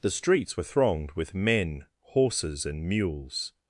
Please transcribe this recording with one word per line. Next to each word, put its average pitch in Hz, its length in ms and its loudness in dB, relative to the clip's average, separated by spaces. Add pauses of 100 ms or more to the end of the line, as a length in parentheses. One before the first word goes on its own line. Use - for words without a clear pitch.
The 101 100 2
streets - 460 0
were 87 80 -4
thronged 87 500 2
with 80 220 -4
men, 95 520 0 (160)
horses, 87 640 0
and 76 200 -4
mules. 85 680 -4 (160)